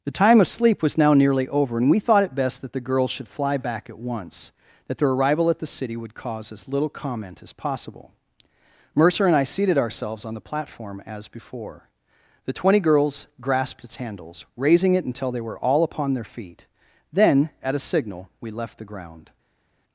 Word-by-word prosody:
The 140 - -5
time 215 +6 +7
of 185 - +4
sleep 235 -2 +2
was 155 -1 0
now 150 -1 +6
nearly 140 -2 +4
over, 140 -5 0
and 120 +3 +2
we 210 - +5
thought 210 -2 +5
it 190 - -5
best 130 -1 -2
that 130 - -11
the 130 - -4
girls 130 +1 0
should 130 - -7
fly 140 +2 -2
back 120 -4 -6
at - - -16
once, 115 -6 -8 0.4
that - - -5
their 145 -2 +2
arrival 145 +6 +2
at 165 - -5
the 155 - -6
city 125 -5 -5
would 115 -2 -11
cause 110 -3 -8
as 100 -3 -12
little 140 +3 -1
comment 115 -11 -9
as - - -14
possible. - - -8 0.8
Mercer 175 +5 +5
and 170 - +5
I 140 - +4
seated 185 +4 +1
ourselves 110 -3 -3
on 110 - -7
the 110 - -10
platform 115 -10 -9
as 105 -1 -10
before; 115 -1 -13 0.6
the 130 - -4
twenty 195 +7 +4
girls 150 -5 +2
grasped 130 0 -2
its 115 -1 -11
handles, 90 -9 -11
raising 170 +7 +4
it 185 - -1
until 130 +1 -4
they 125 - -5
were 115 -1 -8
all 140 +6 +3
upon 145 -4 -1
their 120 -3 -5
feet; 100 -5 -15 0.5
then, 155 -7 +4
at 130 +1 -2
a 145 - -2
signal, 100 - -3
we 115 - -9
left 115 0 -9
the 110 - -13
ground. 85 -6 -15
130 Hz, 200 wpm, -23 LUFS, 115-150 Hz, 0.8 s, time